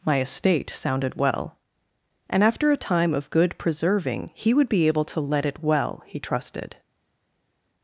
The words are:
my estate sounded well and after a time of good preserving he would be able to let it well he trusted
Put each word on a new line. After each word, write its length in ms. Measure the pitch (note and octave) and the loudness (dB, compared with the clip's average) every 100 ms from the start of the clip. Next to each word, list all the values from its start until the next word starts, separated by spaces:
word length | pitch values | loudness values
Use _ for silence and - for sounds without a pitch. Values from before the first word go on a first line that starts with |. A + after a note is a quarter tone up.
my 160 | - C#3 | 0 0
estate 520 | C3 - F#3+ E3+ - | 0 0 0 0 -2
sounded 400 | - C#3+ C3+ C3+ | -6 -2 -2 -2
well 460 | - C#3 - - _ _ _ _ _ _ _ - | 0 0 0 -6 _ _ _ _ _ _ _ -4
and 160 | F#3+ | 2
after 280 | G#3+ A3+ D4+ | 2 2 0
a 120 | C#4+ | 0
time 300 | - E3+ E3+ | 0 2 2
of 180 | C#3+ - | 0 0
good 280 | D#3+ F3 - | 2 2 0
preserving 720 | F3 D3+ E3+ G#3 D3+ A2 - | -4 -2 0 0 -2 -6 -8
he 180 | - A3 | -2 2
would 160 | B3+ C4 | 2 2
be 200 | F#3+ D#3 | 4 4
able 180 | D#3 D3+ | 2 0
to 160 | - | -2
let 240 | C#3+ D3 D3 | 0 0 -2
it 160 | C#3 | -2
well 400 | D3+ D3+ B2 - - | 0 0 0 -6 -12
he 140 | C#3 | -12
trusted 560 | - B2 - - - - _ _ _ _ _ _ _ _ _ _ | -4 -4 -4 -10 -12 -16 _ _ _ _ _ _ _ _ _ _